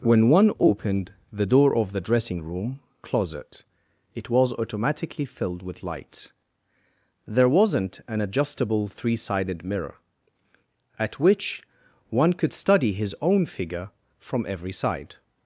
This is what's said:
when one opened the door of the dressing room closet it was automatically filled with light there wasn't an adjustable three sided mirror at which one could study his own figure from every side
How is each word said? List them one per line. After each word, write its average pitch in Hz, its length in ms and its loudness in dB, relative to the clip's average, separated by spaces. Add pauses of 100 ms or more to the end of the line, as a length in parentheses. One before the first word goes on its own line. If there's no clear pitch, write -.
when 113 260 6
one 196 300 6
opened 98 540 0 (180)
the 104 140 0
door 135 300 4
of 104 180 -2
the 95 80 -2
dressing 107 400 -2
room 92 380 -6 (240)
closet 85 600 -4 (520)
it 120 160 -8
was 127 220 4
automatically 117 720 -4
filled 90 360 -6
with 92 220 -10
light - 480 -12 (960)
there 123 200 4
wasn't 143 600 2
an 110 120 -4
adjustable 107 680 -2
three 117 280 -2
sided 95 480 -4
mirror 90 360 -6 (1000)
at - 220 -4
which 190 420 2 (480)
one 147 240 2
could 156 180 -2
study 151 420 2
his 98 280 -4
own 185 240 2
figure 87 460 -8 (280)
from - 280 -4
every 92 240 -6
side 90 460 -6 (280)